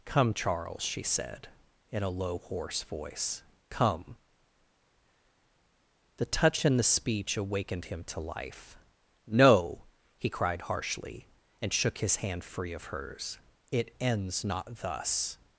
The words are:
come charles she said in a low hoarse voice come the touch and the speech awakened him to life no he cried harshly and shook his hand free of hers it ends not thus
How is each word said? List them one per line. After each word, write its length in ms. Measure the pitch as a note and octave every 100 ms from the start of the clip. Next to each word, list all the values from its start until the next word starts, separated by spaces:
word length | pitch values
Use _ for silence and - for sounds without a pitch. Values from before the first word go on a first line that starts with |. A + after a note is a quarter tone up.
come 280 | - D3 A#2
charles 500 | G#2 - E2+ F2 E2
she 200 | - -
said 460 | - - A#1+ G1+ - - _ _ _
in 140 | A2
a 60 | G2
low 280 | F#2 F#2 F2
hoarse 460 | - F2+ D#2 -
voice 600 | - D#2 D2+ - - - - _ _
come 480 | - A#2 D#2+ - - _ _ _ _ _ _ _ _ _ _ _ _ _ _ _ _ _ _ _ -
the 80 |
touch 400 | A#2+ - D#3+ -
and 140 | D#3 B2+
the 40 |
speech 540 | - - - G#2+ G2 A2
awakened 480 | G2 G2+ F#2+ F2+
him 180 | - F2
to 140 | E2 -
life 580 | D#2+ D#2+ C2 - - - _ _ _ _
no 600 | - A2 C3+ G2+ E2+ - - _ _ _
he 120 | -
cried 340 | - F2+ E2+
harshly 640 | - F#2 - - - A#1 - _ _ _
and 100 | G#2
shook 260 | - A#2 -
his 180 | G#2 -
hand 280 | G#2 F2+
free 280 | - - F2+
of 140 | D#2+ -
hers 520 | D2+ C2+ - - - - _ _
it 240 | A#2+ A2+ -
ends 440 | B2+ A2 F#2+ -
not 320 | G#2 F#2 - A#2+
thus 600 | F#2 C#2+ - - - - -